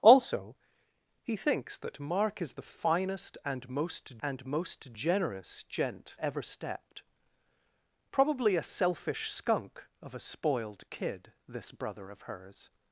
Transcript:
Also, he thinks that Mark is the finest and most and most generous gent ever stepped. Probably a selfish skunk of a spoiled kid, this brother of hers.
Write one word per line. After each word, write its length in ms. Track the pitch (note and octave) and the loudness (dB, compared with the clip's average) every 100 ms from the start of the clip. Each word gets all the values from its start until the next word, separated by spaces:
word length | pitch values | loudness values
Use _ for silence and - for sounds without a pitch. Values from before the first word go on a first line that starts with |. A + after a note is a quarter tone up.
Also, 540 | A3 C4 - A2 G2 - _ _ _ _ _ _ | 12 12 8 -4 -6 -18 _ _ _ _ _ _
he 120 | - | -6
thinks 420 | A3 D4+ F3+ - - | -2 0 0 -2 -10
that 220 | - - | -10 -8
Mark 420 | C#3+ F3+ G#3+ - | -4 0 0 -2
is 120 | D#3 | -6
the 80 | - | -6
finest 760 | - - E3+ E3+ F#3+ F#3+ - - | -14 -2 2 2 0 -4 -8 -8
and 240 | C#3+ C3 A#2+ | -6 -6 -4
most 480 | C3 E3 - - A#2 | -2 -2 -4 -10 -6
and 240 | C#3+ C3 C3 | -6 -4 -2
most 460 | D3+ F3+ - C3 | -2 -2 -10 -14
generous 720 | G#2+ C#3+ G3 D#3 F#2+ - - - | -4 0 0 0 -4 -10 -14 -8
gent 500 | - C3+ G2+ - - | -2 -2 -2 -16 -4
ever 220 | D3+ C#3 | -4 -2
stepped. 600 | - - D3+ G2 _ - _ _ _ _ _ _ _ _ _ _ _ | -6 -8 -6 -8 _ -20 _ _ _ _ _ _ _ _ _ _ _
Probably 460 | - C#4 C4 A#3 F3+ | 2 2 4 2 2
a 60 | |
selfish 680 | - - F3+ F3 - - - | -2 0 0 0 -4 -4 -4
skunk 540 | - - G3 G2 - - _ | -4 0 0 -2 -18 -20 _
of 120 | - | -12
a 60 | B2 | -10
spoiled 640 | - - D#3+ B2+ A2 G2+ - | -10 -2 0 2 -2 -10 -16
kid, 420 | - F3 F#2+ - _ - | -6 -6 -6 -14 _ -12
this 240 | A#2+ - | -10 -10
brother 380 | - A#2+ G#2 G2 | -8 -8 -8 -12
of 120 | G2+ | -12
hers. 460 | - F#2+ F#2+ G2 - _ _ | -10 -10 -12 -18 -20 _ _